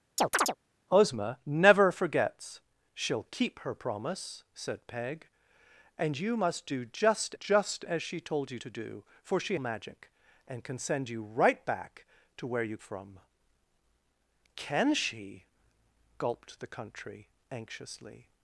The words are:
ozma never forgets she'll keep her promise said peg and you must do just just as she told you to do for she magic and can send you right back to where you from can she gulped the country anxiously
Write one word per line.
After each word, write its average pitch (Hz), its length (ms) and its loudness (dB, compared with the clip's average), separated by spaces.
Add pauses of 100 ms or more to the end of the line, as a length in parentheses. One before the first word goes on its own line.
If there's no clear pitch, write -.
(920)
ozma 127 540 4
never 185 460 8
forgets - 720 -2 (340)
she'll 117 340 -4
keep - 300 -2
her 123 160 -6
promise 123 680 -6 (120)
said - 320 -8
peg 123 400 -8 (720)
and 151 200 0
you 220 160 0
must 180 300 0
do 127 220 -4
just - 480 2
just - 500 2
as 165 180 -4
she - 180 -6
told 143 300 -2
you 123 80 -8
to 117 140 -10
do 107 340 -10 (180)
for 190 180 0
she 175 180 -2
magic 117 540 -6 (360)
and 123 160 -10
can 131 140 -6
send 135 320 -2
you 113 140 -6
right 139 420 4
back - 400 -6 (320)
to 135 100 -10
where 120 180 0
you 107 120 -6
from 98 440 -12 (1400)
can 214 380 2
she 101 520 -4 (720)
gulped - 400 -4
the 120 100 -10
country 104 640 -14 (220)
anxiously 113 800 -14 (140)